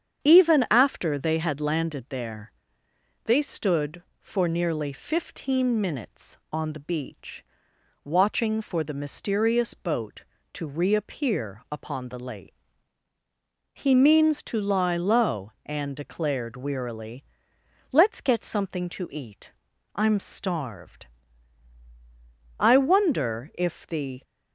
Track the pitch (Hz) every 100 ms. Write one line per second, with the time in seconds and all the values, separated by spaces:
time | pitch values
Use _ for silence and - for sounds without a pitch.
0 | _ _ 285 339 339 302 - 226 269 -
1 | 165 143 160 160 160 143 147 160 165 151
2 | 127 131 117 110 104 _ _ _ _ _
3 | _ _ - 269 285 - 202 165 147 170
4 | _ _ - 196 175 165 175 156 147 139
5 | - 330 - - - 262 254 226 196 139
6 | 98 - - - _ 160 156 143 147 165
7 | 135 - - - _ _ _ _ _ _
8 | 139 170 208 - 220 220 - 170 156 143
9 | 143 - - 202 226 233 233 - 175 139
10 | 107 - _ _ _ - 156 143 185 208
11 | - - 277 170 110 104 _ 151 - 139
12 | 127 123 123 107 85 _ _ _ _ _
13 | _ _ _ _ _ _ _ - 277 254
14 | 277 311 311 302 - 226 202 190 180 175
15 | 180 233 196 110 101 _ - 147 143 139
16 | 139 - 151 135 117 127 139 135 123 113
17 | 110 123 _ _ _ _ _ _ _ 269
18 | 415 - - 233 - 208 196 180 175 -
19 | 185 147 117 101 - _ _ _ _ -
20 | 214 208 - - 190 170 127 95 85 -
21 | - _ _ _ _ _ - - - -
22 | - - - _ - - 214 262 269 392
23 | 403 175 120 113 123 - 175 - - 160
24 | 139 127 _ _ _